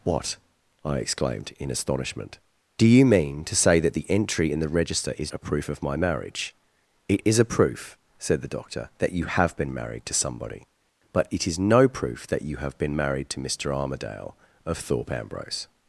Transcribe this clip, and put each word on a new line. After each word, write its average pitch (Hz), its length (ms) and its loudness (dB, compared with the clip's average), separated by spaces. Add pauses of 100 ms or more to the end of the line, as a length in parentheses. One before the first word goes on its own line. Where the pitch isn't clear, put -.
"'What!' - 340 -2 (460)
I 73 140 -2
exclaimed, 60 640 -4
in 69 100 -6
astonishment. 64 720 -6 (380)
'Do 113 100 6
you 127 180 10
mean 78 380 4
to - 120 -8
say 85 240 6
that 80 140 2
the 78 160 -6
entry 95 420 0
in 76 80 -2
the 80 100 -2
register 80 500 -2
is 73 140 -6
a - 60 -10
proof 73 300 -4
of 73 140 -8
my 71 140 -2
marriage?' 73 580 -4 (540)
"'It 98 160 2
is 110 140 4
a 117 60 6
proof,' - 520 0 (220)
said 71 240 -2
the 65 120 -8
doctor, - 440 -10
'that - 140 -2
you 87 120 -2
have 85 320 0
been 67 160 -4
married 58 320 -10
to - 80 -6
somebody. 57 540 -6 (460)
But - 180 2
it - 160 -2
is 87 120 -2
no 117 300 6
proof - 380 -6
that - 160 -2
you 73 140 -6
have 71 200 -8
been 73 180 -2
married 69 360 -2
to - 80 -8
Mister 69 340 -4
Armadale 53 640 -6 (300)
of 82 100 -2
Thorpe - 340 -4
Ambrose. 50 560 -8 (220)